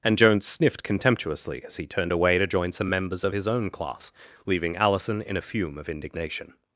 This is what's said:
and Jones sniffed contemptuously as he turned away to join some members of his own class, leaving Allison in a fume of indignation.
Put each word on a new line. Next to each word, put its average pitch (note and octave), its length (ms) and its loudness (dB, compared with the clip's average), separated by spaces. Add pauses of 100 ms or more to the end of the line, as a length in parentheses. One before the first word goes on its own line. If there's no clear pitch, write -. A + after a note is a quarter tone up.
and A2 140 4
Jones G#2+ 300 6
sniffed - 360 0
contemptuously E2+ 800 0
as - 120 -12
he D#2+ 80 -8
turned E2+ 260 -2
away F2 260 4
to F#2+ 100 2
join F2+ 240 0
some F#2+ 200 -4
members F#2 340 -4
of G2 100 -2
his G2 160 -4
own A2 240 -2
class, - 400 -10 (340)
leaving E2+ 320 -2
Allison G#2 440 2
in G2 160 -6
a E2+ 40 -2
fume D#2+ 380 -6
of D2+ 100 -10
indignation. D#2 680 -10 (180)